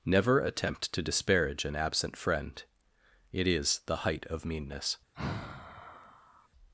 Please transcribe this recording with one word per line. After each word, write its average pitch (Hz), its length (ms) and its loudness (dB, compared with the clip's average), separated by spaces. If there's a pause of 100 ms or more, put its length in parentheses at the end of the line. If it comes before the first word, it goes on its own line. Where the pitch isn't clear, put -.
Never 101 360 6
attempt - 540 -2
to 92 100 -2
disparage 80 600 2
an 73 120 -2
absent - 420 -2
friend. 73 440 -2 (720)
It 90 160 2
is 82 380 2
the 80 120 0
height - 300 -2
of 80 200 -4
meanness. 71 500 -4 (1800)